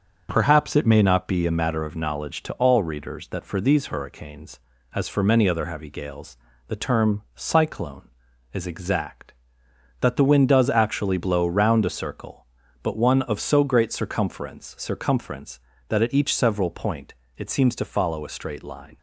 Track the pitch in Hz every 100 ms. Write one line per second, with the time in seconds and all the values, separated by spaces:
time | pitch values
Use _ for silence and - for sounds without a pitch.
0 | _ _ - 113 110 151 - - 113 110
1 | 98 92 - 92 85 82 82 80 78 82
2 | 78 73 76 - - - 127 123 82 76
3 | 73 76 - 92 - 98 110 147 - 73
4 | 69 - 76 73 78 - _ _ _ 101
5 | 92 - 98 113 101 82 80 80 76 78
6 | 71 71 69 - _ _ _ 107 - 117
7 | 110 104 _ - - 165 160 - 76 69
8 | - _ _ _ _ 98 87 82 87 90
9 | 73 - - _ _ _ _ _ _ _
10 | 127 - 139 143 131 135 127 117 107 -
11 | 98 92 92 87 87 90 107 113 92 -
12 | 78 - - - _ _ _ _ 113 110
13 | 120 131 123 107 - 147 147 123 113 -
14 | 107 - 98 - 71 58 - - - 98
15 | - 127 - 69 - - _ _ _ 107
16 | 120 139 143 - 120 104 90 - 107 76
17 | 69 - _ - 104 - 127 - - -
18 | 90 78 76 - 80 73 73 69 69 62